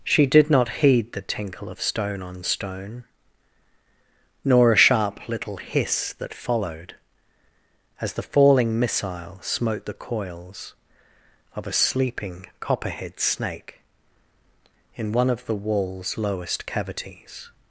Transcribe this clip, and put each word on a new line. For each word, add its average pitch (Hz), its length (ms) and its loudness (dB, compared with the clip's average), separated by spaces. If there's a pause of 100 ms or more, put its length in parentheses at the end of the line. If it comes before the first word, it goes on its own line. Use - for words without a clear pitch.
She - 220 4
did 147 240 8
not 131 200 6
heed 123 440 4
the 98 80 -6
tinkle 101 480 -8
of - 120 -10
stone 101 420 -2
on 90 200 -10
stone; 98 600 -6 (1400)
nor 123 280 8
a 107 120 6
sharp 107 460 2
little 110 280 -6
hiss - 600 -4
that - 160 -10
followed, 90 640 -4 (1040)
as 107 120 -4
the - 100 -4
falling 131 560 4
missile 90 640 -4
smote 110 420 -2
the 104 80 -6
coils 92 800 -8 (840)
of 104 120 -6
a 95 60 -6
sleeping 95 760 -2 (120)
copperhead - 600 -4
snake - 600 -4 (1160)
in 107 160 -4
one 123 180 2
of 120 160 -2
the 110 100 -2
wall's 98 640 -4
lowest 98 480 -4
cavities. - 880 -8 (180)